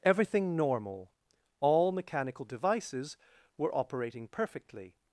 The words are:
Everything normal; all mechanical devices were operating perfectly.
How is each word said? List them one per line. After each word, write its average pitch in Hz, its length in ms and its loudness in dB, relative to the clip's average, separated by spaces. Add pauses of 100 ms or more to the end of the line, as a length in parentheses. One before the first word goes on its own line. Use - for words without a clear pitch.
Everything 190 520 4
normal; 107 560 -2 (480)
all 160 320 6
mechanical 143 540 -4
devices 139 720 -2 (400)
were 156 180 -2
operating 120 520 -4
perfectly. 104 720 -8 (180)